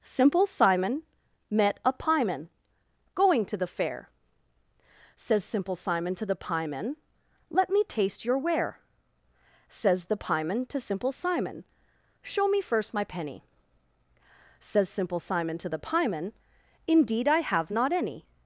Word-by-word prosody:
Simple 285 +9 +5
Simon 195 - +4 0.5
met 210 -1 +1
a 255 - +3
pieman, 235 - -1 0.6
Going 365 - +3
to 210 - -5
the 185 -1 -3
fair; - - -6 1.1
Says 210 -5 +2
Simple 190 -4 +1
Simon 175 0 0
to 220 - -6
the 195 -2 -2
pieman, 165 - -5 0.5
"Let 370 +3 +1
me 405 +2 +3
taste 205 - -2
your 250 +2 +1
ware." 330 +4 -2 0.9
Says 185 -4 +2
the 215 +4 -2
pieman 180 +9 -3
to 280 - -5
Simple 240 +2 0
Simon, 355 +6 0 0.6
"Show 405 -5 0
me 400 0 +1
first 225 - -2
my 205 -1 -1
penny." 165 -8 -10 1.1
Says 200 -3 +5
Simple 180 -3 +3
Simon 165 -2 0
to 180 - -4
the 160 - -5
pieman, 205 - -3 0.5
"Indeed 265 -7 +3
I 310 +3 +4
have 165 - -2
not 235 +6 0
any." 360 - -4
215 Hz, 135 wpm, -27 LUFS, 180-295 Hz, 1.1 s, Simple